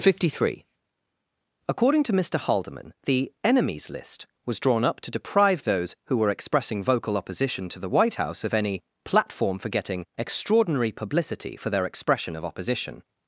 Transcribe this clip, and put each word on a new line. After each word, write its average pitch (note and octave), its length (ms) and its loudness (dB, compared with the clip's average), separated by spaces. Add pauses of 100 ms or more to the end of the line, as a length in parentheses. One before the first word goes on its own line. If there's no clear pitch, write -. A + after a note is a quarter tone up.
Fifty F#3 320 4
three - 320 0 (1040)
According D4 360 4
to G#3 80 0
Mister F3+ 260 0
Haldeman, F#2 520 -2 (140)
the C3+ 260 2 (120)
"enemies F#3 440 2
list" - 380 -8 (220)
was A#2 120 -4
drawn A#2 240 4
up D3+ 180 0
to - 160 -6
deprive G3 460 2
those F2+ 320 0 (100)
"who C3 120 0
were G#2+ 140 4
expressing A2 500 -2
vocal A2+ 360 0
opposition" F#2+ 520 -4
to - 80 -10
the F#2 140 -6
White G3+ 240 2
House D#2+ 320 -4
of G#2 80 0
any G#2 280 0 (220)
"platform G#2 560 0
for - 80 -10
getting G2 380 -4 (120)
extraordinary D3 760 2
publicity A2 640 -4
for - 120 -6
their F#2+ 160 2
expression F#2 520 -2
of D#2+ 80 -6
opposition." F2 580 -4 (240)